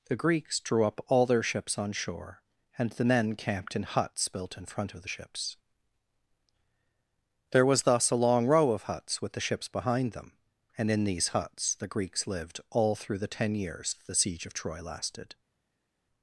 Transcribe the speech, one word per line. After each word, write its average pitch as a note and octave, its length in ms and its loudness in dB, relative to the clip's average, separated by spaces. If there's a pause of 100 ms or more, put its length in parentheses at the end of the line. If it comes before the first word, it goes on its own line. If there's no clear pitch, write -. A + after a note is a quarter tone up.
The B2+ 100 0
Greeks D#3+ 440 0
drew A2+ 260 4
up - 220 -2
all B2+ 180 6
their A#2+ 180 4
ships - 340 -2
on G#2 160 -4
shore, F2 500 -8 (340)
and A#2 140 0
the - 140 0
men A2+ 300 4
camped G2 400 -4
in G2+ 80 0
huts - 440 -2
built F#2 300 -8
in F#2 80 -12
front G2+ 280 -6
of E2+ 100 -16
the - 60 -10
ships. - 500 -10 (1900)
There C3 140 8
was C3+ 160 6
thus A#2+ 280 4
a B2+ 60 2
long A#2+ 300 4
row D3 260 6
of G#2 120 -2
huts - 380 -6
with G#2 120 -8
the - 60 -6
ships - 280 -4
behind A#2+ 440 -2
them, - 260 -16 (400)
and A2 120 0
in G#2+ 140 2
these F#2 260 0
huts - 460 -4
the G2+ 120 -8
Greeks - 400 -4
lived E2+ 320 -8 (100)
all G#2+ 260 2
through G2+ 220 -6
the G2+ 100 -4
ten G#2+ 280 -2
years F#2 400 -6 (100)
the F#2 100 -8
siege E2+ 300 -2
of - 80 -14
Troy E2+ 280 -8
lasted. - 540 -12 (880)